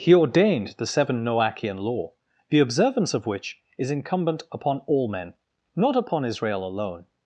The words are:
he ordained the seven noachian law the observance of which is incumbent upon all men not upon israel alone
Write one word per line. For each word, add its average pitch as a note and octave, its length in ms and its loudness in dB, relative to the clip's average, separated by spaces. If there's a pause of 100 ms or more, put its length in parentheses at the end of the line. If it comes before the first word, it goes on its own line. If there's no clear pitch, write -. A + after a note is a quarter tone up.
he E3+ 120 8
ordained E3 540 4 (100)
the A2+ 80 -4
seven C3+ 360 0
noachian A2 540 0
law G2+ 360 -4 (360)
the D3+ 80 4
observance D#3 560 2
of A#2 140 -4
which - 340 -6 (160)
is B2+ 140 -4
incumbent D#3+ 500 -2 (100)
upon - 360 -4
all C3+ 200 2
men F#2 280 -8 (400)
not B3+ 200 2
upon E3 300 -2
israel G#2 400 -4
alone F#2 400 -8 (200)